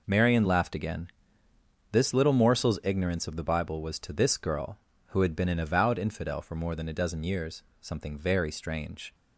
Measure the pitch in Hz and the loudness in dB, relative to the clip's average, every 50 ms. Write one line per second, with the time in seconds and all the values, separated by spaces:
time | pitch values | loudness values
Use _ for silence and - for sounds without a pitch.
0 | _ - 98 104 117 123 120 117 107 92 90 90 85 - - 80 82 82 82 82 | _ 2 4 4 6 6 6 6 6 6 4 4 2 0 -4 -6 -4 -4 -4 -6
1 | 85 87 _ _ _ _ _ _ _ _ _ _ _ _ _ _ _ _ - 113 | -8 -10 _ _ _ _ _ _ _ _ _ _ _ _ _ _ _ _ 2 2
2 | 131 - - 127 139 147 139 127 113 117 123 - - 123 104 - - 98 98 98 | 2 4 2 4 4 4 6 6 6 6 4 4 2 2 0 2 0 -2 0 0
3 | 92 87 87 82 - 90 78 82 76 - 82 85 85 80 82 80 78 80 78 - | 0 0 -2 -2 -4 -6 -6 -6 -2 0 0 0 0 -2 -6 -6 -6 -6 -8 -8
4 | - - 76 76 120 139 - - - 85 78 71 71 - 101 _ _ _ _ _ | -10 -10 -2 0 0 0 0 -2 -2 -4 -4 -4 -4 -8 -12 _ _ _ _ _
5 | _ _ - 95 95 90 80 92 90 90 87 85 80 73 85 87 104 120 120 - | _ _ 0 2 2 2 0 0 0 0 0 0 -2 2 2 4 4 4 2 0
6 | 95 110 - - - - 76 76 - _ 82 80 82 85 82 78 80 80 78 82 | -2 -4 -4 -4 -6 -6 -6 -6 -8 _ -6 -4 -4 -4 -4 -4 -6 -6 -2 -2
7 | 90 82 82 78 78 87 98 90 80 82 - - _ _ _ _ - - 87 78 | -2 -2 -2 -4 -4 -2 -2 -4 -4 -6 -10 -14 _ _ _ _ -12 -10 -10 -8
8 | - 76 73 73 76 90 95 95 85 76 - - - 80 80 80 76 76 78 - | -8 -8 -10 -4 -2 0 2 2 0 -2 -4 -8 -8 -6 -6 -6 -6 -10 -12 -14
9 | - - _ _ _ _ _ | -16 -18 _ _ _ _ _